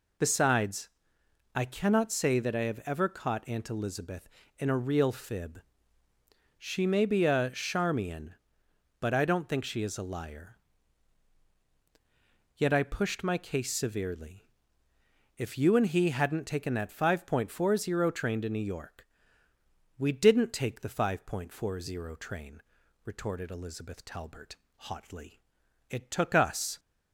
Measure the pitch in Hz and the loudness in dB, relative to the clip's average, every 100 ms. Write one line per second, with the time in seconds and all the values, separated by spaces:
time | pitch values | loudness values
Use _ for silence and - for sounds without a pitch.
0 | _ _ 147 - 143 120 104 98 - _ | _ _ 0 4 4 4 2 -4 -12 _
1 | _ _ _ _ _ 131 127 - 196 214 | _ _ _ _ _ -4 -4 0 4 4
2 | 220 - 147 127 120 117 113 110 143 143 | 2 0 2 4 2 0 0 -2 -4 0
3 | 190 - 131 110 - 117 - 110 104 95 | -2 0 -2 -2 -2 -6 -4 -4 -4 -6
4 | 87 92 - - _ _ 139 131 123 147 | -10 -12 -12 -20 _ _ 0 0 2 4
5 | 135 123 - 101 82 78 _ _ _ _ | 4 0 -8 -6 -6 -12 _ _ _ _
6 | _ _ _ _ _ _ - - 185 196 | _ _ _ _ _ _ -6 0 2 4
7 | 214 202 165 135 127 127 - 180 175 143 | 4 4 6 4 2 -4 -4 0 2 2
8 | 92 80 78 - _ _ _ _ _ _ | -2 -6 -10 -16 _ _ _ _ _ _
9 | 120 123 147 180 151 139 - 120 104 98 | 0 2 2 0 0 -4 -4 -4 -4 -6
10 | 92 90 80 76 90 - _ _ _ _ | -8 -8 -8 -12 -18 -20 _ _ _ _
11 | _ _ _ _ _ _ _ _ _ _ | _ _ _ _ _ _ _ _ _ _
12 | _ _ _ _ _ _ 143 143 135 - | _ _ _ _ _ _ 4 4 2 -2
13 | 196 - 185 180 - 139 127 - 123 107 | -2 -2 -2 -4 -2 -4 -2 -4 -2 -2
14 | 92 85 78 95 _ _ _ _ _ _ | -4 -4 -10 -16 _ _ _ _ _ _
15 | _ _ _ - 120 127 151 233 214 175 | _ _ _ -10 -8 2 4 6 4 4
16 | 175 127 143 160 143 147 143 117 104 - | 2 2 0 0 -4 -4 -2 -2 -2 0
17 | 160 180 - 139 107 - 185 208 190 175 | 2 2 0 -2 -2 -2 0 2 0 2
18 | 170 165 123 110 110 110 101 87 - - | 0 0 -2 -2 -2 -2 -2 -4 -8 -20
19 | _ _ _ _ _ _ _ _ _ - | _ _ _ _ _ _ _ _ _ -2
20 | 139 131 208 226 226 - 123 - - - | -2 6 8 8 2 0 -4 -4 -8 0
21 | 104 95 - 101 85 - 107 92 87 90 | 0 0 -6 -6 -6 -6 -4 -4 -6 -8
22 | 82 80 - 90 71 73 _ _ _ _ | -8 -10 -10 -10 -12 -20 _ _ _ _
23 | - - 110 90 90 87 87 80 85 87 | -14 -8 -6 -6 -6 -8 -10 -10 -12 -14
24 | - 90 80 78 71 - _ _ - 92 | -12 -12 -12 -14 -18 -20 _ _ -10 -10
25 | - 87 73 _ _ _ _ _ _ 127 | -10 -14 -14 _ _ _ _ _ _ -10
26 | - - 170 175 123 - - - _ _ | -6 -2 4 4 4 0 -8 -8 _ _
27 | _ | _